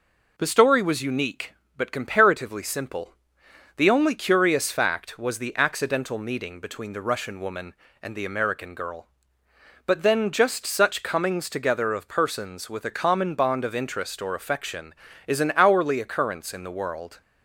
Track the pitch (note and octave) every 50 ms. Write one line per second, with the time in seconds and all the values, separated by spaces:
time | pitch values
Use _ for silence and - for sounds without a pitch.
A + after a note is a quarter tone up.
0 | _ _ _ _ _ _ _ _ E3 D3+ - - A3+ C4+ C#4 B3 G3+ E3 D#3 B2
1 | C3 C#3 C3 C3+ C#3+ A#2+ - _ - - _ _ _ _ _ - B2+ - - C#3
2 | A#2+ - - G#3+ A3 G#3 E3 - C3 G#2 G#2+ G#2 F#2+ - - C#3 C3+ - - E2+
3 | E2+ - _ _ _ _ _ _ _ - - - - _ _ - D3+ F#3 A#3 C#4
4 | D4+ D#4 C4+ - - - F#3 F#3 F#3 F3+ D#3+ C#3 - - - - A#2+ F#2+ E2 E2+
5 | - - - - A#2 B2 A2+ G#2 B2 A#2+ - - C#3+ D#3 - - C#3+ C3+ C#3 C3
6 | C3 - B2 A2 G#2+ A#2 B2+ A#2 G2+ F2 F2+ F2+ F2+ G2+ - - A2+ G#2 G2 G2+
7 | G2 A2+ A#2+ - - - G2+ F#2 F#2+ F#2+ F#2 F2+ F2+ F2+ - _ _ _ _ _
8 | - - A2 G#2+ G2 F#2 G2 G#2+ A2 G#2+ F#2+ - F2+ F2 F2 F2+ F2 F2 E2+ E2
9 | - _ _ _ _ _ _ _ _ _ _ _ - - - _ _ - F#3 E3
10 | D#3+ G#3+ A3 A3+ A3 G3+ - - A#3 B3+ - - - - - - G3+ G3+ - -
11 | - - - E3 F3 F#3 F#3 F3 E3 - - C#3+ B2+ C3+ A#2+ A2+ A2+ A2 G#2+ G2+
12 | - _ - - E3 - - - G#2 F#2+ F#2 F2+ - - A2 A2 - A#2 - -
13 | - E3+ F#3 F#3+ F#3+ F3+ D#3+ C3+ C3+ C3 C3 B2+ B2 A2+ A2 A#2+ C3 B2+ - G#2
14 | F2+ - - - G2+ F#2+ F#2 F2 - - C#3+ - - - - F2 D#2+ D#2+ - _
15 | - - - - - - C#3+ C#3 D3+ D3+ D3+ D#3+ F3+ G3+ G3 F#3 E3 D3 C#3 B2
16 | G#2+ - - - C#3 A2+ F#2+ E2 - - - F#2 F2+ F2+ F2+ F#2+ G2 F2+ E2 D#2
17 | E2+ E2+ - - _ _ _ _